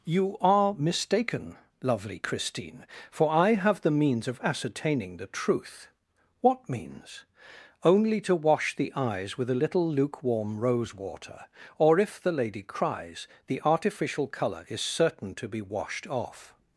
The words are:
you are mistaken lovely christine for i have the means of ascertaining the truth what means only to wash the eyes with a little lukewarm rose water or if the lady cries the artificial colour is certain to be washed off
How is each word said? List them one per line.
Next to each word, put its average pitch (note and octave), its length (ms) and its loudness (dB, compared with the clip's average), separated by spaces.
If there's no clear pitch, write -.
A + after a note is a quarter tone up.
you F#3+ 360 0
are G3+ 320 4
mistaken E3+ 840 -2
lovely G#2+ 340 -2
christine - 720 -8
for D#3 200 2
i F3 220 8
have G#3 280 2
the E3 100 4
means D3 360 4
of B2 140 -6
ascertaining B2+ 760 -2
the F#2+ 100 -8
truth - 640 -4
what B3+ 260 2
means - 560 -10
only G#3+ 380 4
to F#3 140 2
wash D3+ 420 0
the C#3 180 -4
eyes G#2 420 -4
with B2 120 -4
a B2+ 120 0
little E3 300 0
lukewarm A#2+ 720 -2
rose A#2+ 340 -2
water - 520 -14
or D#3+ 220 6
if - 220 -2
the F3+ 100 -2
lady A2+ 320 -4
cries E2+ 640 -6
the C3 140 -4
artificial D#3 680 0
colour F#2 400 -6
is A2 140 -8
certain C3+ 520 -2
to - 140 -10
be G#2+ 140 -6
washed F#2+ 440 -8
off - 480 -8